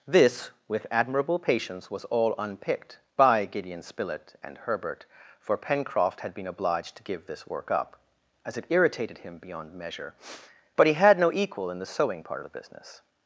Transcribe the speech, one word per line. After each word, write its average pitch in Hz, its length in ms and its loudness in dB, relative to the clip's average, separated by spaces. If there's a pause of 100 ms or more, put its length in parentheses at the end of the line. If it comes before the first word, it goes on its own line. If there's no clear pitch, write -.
This 147 420 6 (180)
with 107 220 -4
admirable 135 480 0
patience 110 540 -2
was 98 140 -10
all 113 340 2
unpicked 104 580 -6 (200)
by 117 280 6
Gideon 90 380 -8
Spilett - 580 -8
and 69 160 -14
Herbert, 90 480 -6 (340)
for 104 180 -2
Pencroft 107 640 0
had 95 140 -8
been 95 140 -8
obliged 87 480 -4
to - 80 -20
give 87 220 -6
this 78 200 -12
work - 240 -8
up, 73 280 -2 (480)
as 117 100 -8
it 120 140 -6
irritated 139 480 0
him 87 220 -14
beyond 82 360 -12
measure; 85 380 -12 (640)
but 160 100 8
he 156 60 4
had 185 260 8
no 170 140 4
equal 190 360 -4
in 90 100 -8
the 92 60 -6
sewing 98 380 -2
part - 160 -8
of 71 60 -12
the - 160 -12
business. - 420 -18 (240)